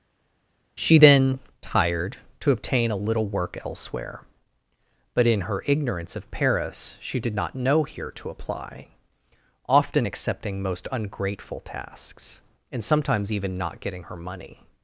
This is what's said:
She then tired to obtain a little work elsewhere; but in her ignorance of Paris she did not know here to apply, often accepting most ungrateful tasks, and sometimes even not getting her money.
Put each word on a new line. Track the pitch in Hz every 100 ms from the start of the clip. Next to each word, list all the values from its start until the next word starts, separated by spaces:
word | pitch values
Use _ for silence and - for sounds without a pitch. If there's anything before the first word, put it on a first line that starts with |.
| _ _ _ _ _ _ _ -
She | - 160
then | 147 139 131 131 - _
tired | - 101 87 85 90 - - _
to | -
obtain | 123 - 127 117
a | 101
little | 104 113 107
work | 98 87 -
elsewhere; | - - - 60 53 - - _ _ _ _ _ _ _ _
but | - 117
in | 107
her | 92 101 -
ignorance | 147 139 87 85 104
of | -
Paris | - 139 98 80 - - -
she | - 127
did | 117
not | 104 117
know | 135 127 156
here | 147 - 76
to | - -
apply, | 82 - - - - - _ _ _ _ _ _ _ -
often | 139 - 143
accepting | 107 - - 104 104 98
most | 95 90 -
ungrateful | 120 104 - 98 101 - 76
tasks, | - - - - - - - - _ _ _
and | 127
sometimes | - 151 147 113 104
even | 104 95 92
not | 92 -
getting | 101 90
her | 87 92
money. | 87 95 76 - - _